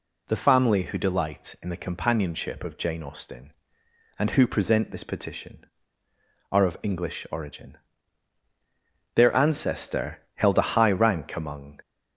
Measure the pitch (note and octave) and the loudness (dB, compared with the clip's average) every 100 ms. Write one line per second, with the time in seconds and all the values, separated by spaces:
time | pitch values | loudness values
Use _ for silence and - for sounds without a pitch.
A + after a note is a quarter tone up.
0 | _ _ _ A2 - C3 B2+ G2+ F2 F#2+ | _ _ _ 0 4 4 4 2 0 -2
1 | G2 F#2 D#2 D#2 - - F2+ E2+ - F2 | -2 0 -4 -4 -8 -6 -8 -6 -6 -2
2 | A#2+ A#2 F#2 E2 - C2+ F2 - F2 E2 | 0 0 -2 -4 -6 -8 -10 -4 -4 -4
3 | D2 D2 - B1+ C#2 _ _ _ _ _ | -8 -8 -10 -10 -16 _ _ _ _ _
4 | _ - G#2 - B2 - F#2+ A2 - F#2 | _ -4 0 4 4 4 2 2 2 -6
5 | - F#2 - E2 - D2+ _ _ _ _ | -6 -6 -6 -10 -14 -18 _ _ _ _
6 | _ _ _ _ _ G2+ F#2 - G#2 F2+ | _ _ _ _ _ 2 2 0 -4 -2
7 | E2+ - - D#2+ D2 - - - _ _ | -4 -6 -8 -8 -8 -12 -16 -20 _ _
8 | _ _ _ _ _ _ _ _ _ _ | _ _ _ _ _ _ _ _ _ _
9 | _ - A#2+ - D3+ D3+ - D#2 - C#2 | _ 4 4 4 2 4 2 0 -2 -2
10 | B1+ E2 _ - G#2 F2+ - A2+ A2 F#2+ | -4 -10 _ 2 4 4 2 2 2 4
11 | A2+ F2 D2 - D#2 D2 C#2+ D2 _ _ | 2 0 -6 -8 -8 -10 -14 -20 _ _
12 | _ | _